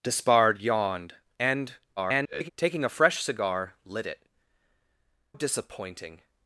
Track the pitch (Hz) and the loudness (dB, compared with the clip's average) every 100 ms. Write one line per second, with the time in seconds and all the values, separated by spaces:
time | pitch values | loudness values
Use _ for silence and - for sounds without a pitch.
0 | - - - 117 110 104 110 110 101 92 | -2 0 6 8 6 4 0 2 0 -4
1 | 87 - _ _ 127 135 131 - _ 98 | -10 -18 _ _ 0 0 -4 -12 _ -4
2 | 95 135 143 - 156 - 170 170 131 - | 0 0 -2 -8 -10 -2 -2 0 -4 2
3 | 160 - - 110 98 92 92 _ 92 104 | 2 2 -6 -2 -2 -2 -6 _ -10 -8
4 | 95 - _ _ _ _ _ _ _ _ | -8 -10 _ _ _ _ _ _ _ _
5 | _ _ _ - 143 - - - 95 90 | _ _ _ -8 -4 -4 -8 -12 -12 -10
6 | 80 80 _ _ | -16 -16 _ _